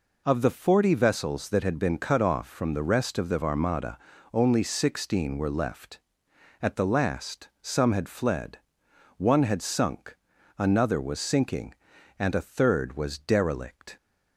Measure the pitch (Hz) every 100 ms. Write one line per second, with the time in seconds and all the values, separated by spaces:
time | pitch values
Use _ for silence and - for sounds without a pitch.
0 | _ _ 143 123 107 - - 196 202 135
1 | 117 - 80 71 - 101 92 80 92 80
2 | - 139 101 67 - - 85 73 76 117
3 | - - 87 87 78 73 85 78 60 58
4 | - - _ 113 123 117 98 - 147 -
5 | - 101 73 69 76 76 69 - - -
6 | _ _ _ _ - _ 107 - 95 131
7 | 120 65 - - - _ - - 123 101
8 | 85 - 123 80 57 - _ _ _ _
9 | _ _ 98 143 123 101 - - 101 62
10 | - - _ _ _ - 98 104 117 85
11 | 67 73 - 143 127 76 53 _ _ -
12 | - _ 98 87 - - 131 82 65 69
13 | 73 71 - 107 85 65 62 _ - -
14 | _ _ _